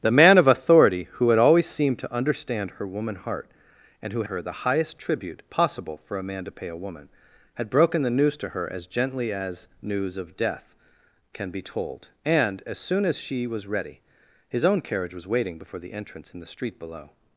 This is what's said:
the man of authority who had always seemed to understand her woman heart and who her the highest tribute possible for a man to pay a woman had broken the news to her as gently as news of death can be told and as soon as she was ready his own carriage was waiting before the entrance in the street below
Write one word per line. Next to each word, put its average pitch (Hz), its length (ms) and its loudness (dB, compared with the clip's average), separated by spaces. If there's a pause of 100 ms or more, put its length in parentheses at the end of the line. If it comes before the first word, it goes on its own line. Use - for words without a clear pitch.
the 113 100 2
man 170 280 10
of 143 80 6
authority 120 640 6
who 120 160 2
had 117 80 6
always 160 300 6
seemed 139 320 0
to - 140 -8
understand 120 580 -4
her - 160 -8
woman 104 300 -6
heart 92 340 -8 (500)
and 107 120 -8
who 117 120 -4
her 92 180 -6
the 87 240 -8
highest 147 320 0
tribute 95 500 -6
possible 85 560 -2
for 101 140 -6
a 95 60 -6
man 95 200 -6
to 92 60 -8
pay - 160 -10
a 85 100 -8
woman 85 320 -12 (460)
had 113 160 -6
broken 160 320 4
the 127 80 0
news 143 280 2
to 98 100 -6
her 87 200 -4
as 92 200 -10
gently 123 440 -2
as 95 360 -6 (120)
news 98 360 -4
of 85 200 -10
death - 380 -6 (580)
can 95 200 -8
be 95 100 -6
told 85 460 -8 (160)
and 123 420 2
as 113 140 -8
soon 196 240 -2
as 170 120 0
she 123 300 -6
was 107 220 -8
ready 85 320 -6 (480)
his 123 160 -2
own 190 160 2
carriage 92 340 -4
was 87 140 -12
waiting 101 280 -2
before 85 220 -12
the 87 140 -12
entrance 104 420 -12
in 113 60 -10
the 104 60 -14
street - 340 -8
below 80 300 -14 (260)